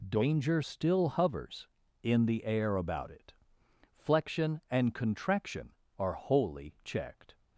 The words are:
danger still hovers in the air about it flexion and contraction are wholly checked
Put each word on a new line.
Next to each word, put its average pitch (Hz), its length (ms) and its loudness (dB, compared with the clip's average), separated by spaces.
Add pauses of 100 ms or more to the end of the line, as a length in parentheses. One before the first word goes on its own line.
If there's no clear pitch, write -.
danger 143 540 2
still 165 520 0
hovers 127 560 -2 (360)
in 117 240 4
the 113 180 0
air 110 320 0
about 85 340 -2
it - 220 -20 (600)
flexion 156 680 0 (100)
and 123 240 2
contraction - 760 -4 (260)
are 92 160 0
wholly 78 600 -2 (100)
checked - 500 -8 (240)